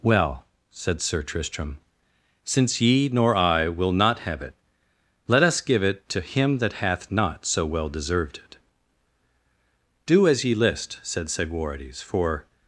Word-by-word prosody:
Well, 90 - +2 0.2
said - - -4
Sir - - -1
Tristram, 75 -1 -7 0.6
since 125 -2 +1
ye 130 +4 +5
nor 120 -2 +3
I 85 -3 +3
will 90 +2 -1
not 110 +5 +3
have - - -7
it, - - -12 0.7
let - - +5
us - - +4
give - - +1
it 95 0 -2
to 100 - -2
him 135 +6 0
that 110 -4 -3
hath 90 -2 -2
not 100 -4 -1
so 80 - +1
well 80 -1 -4
deserved 80 +2 -3
it. - - -22 1.5
Do 185 +4 +6
as 140 -4 +3
ye 120 -2 +2
list, 110 -7 0
said 85 -3 -5
Segwarides, 75 -5 -5
for 80 -4 -3
90 Hz, 150 wpm, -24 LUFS, 80-115 Hz, 1.5 s, Do